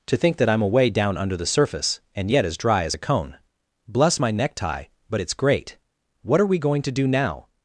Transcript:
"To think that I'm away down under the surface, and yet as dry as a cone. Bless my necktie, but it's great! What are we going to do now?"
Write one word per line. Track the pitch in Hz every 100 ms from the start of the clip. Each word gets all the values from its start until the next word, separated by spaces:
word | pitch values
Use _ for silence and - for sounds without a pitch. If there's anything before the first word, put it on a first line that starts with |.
| -
"To | 127
think | 170 165
that | 113
I'm | 110
away | 101 120 127
down | 107 101 87
under | 98 90
the |
surface, | 85 - 147 78 - - _
and | - 95
yet | 135
as | 90 82
dry | 117 101
as | 80
a | 78
cone. | - 131 69 - _ _ _ _ -
Bless | 120 160 -
my | 120
necktie, | 107 139 - 87 71 - _ _
but | 110
it's | 87
great! | - 135 107 - - _ _ _ _
What | 95 156
are |
we | 202 185
going | 143 143
to | 139
do | 127 135
now?" | 131 127 67 - _